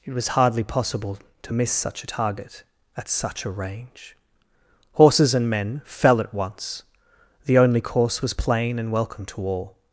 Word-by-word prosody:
It 135 Hz, -, -11 dB
was 120 Hz, -2 st, -2 dB
hardly 125 Hz, -3 st, +3 dB
possible 105 Hz, -4 st, -4 dB, 0.2 s
to -, -, -9 dB
miss 120 Hz, 0 st, 0 dB
such -, -, -2 dB
a -, -, -19 dB
target -, -, -6 dB, 0.3 s
at -, -, -10 dB
such -, -, -3 dB
a -, -, -5 dB
range. 100 Hz, +6 st, -11 dB, 0.8 s
Horses 150 Hz, -3 st, +7 dB
and 120 Hz, -2 st, +1 dB
men 110 Hz, +6 st, -3 dB
fell 120 Hz, -3 st, +4 dB
at 110 Hz, -, -8 dB
once. 95 Hz, 0 st, -7 dB, 0.6 s
The 130 Hz, 0 st, +5 dB
only 120 Hz, -2 st, +6 dB
course 120 Hz, 0 st, 0 dB
was 130 Hz, -5 st, -2 dB
plain 120 Hz, +2 st, -1 dB
and 115 Hz, 0 st, -5 dB
welcome 110 Hz, -3 st, -4 dB
to 100 Hz, -, -10 dB
all. 95 Hz, 0 st, -6 dB
115 Hz, 170 wpm, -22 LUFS, 100-125 Hz, 0.8 s, Horses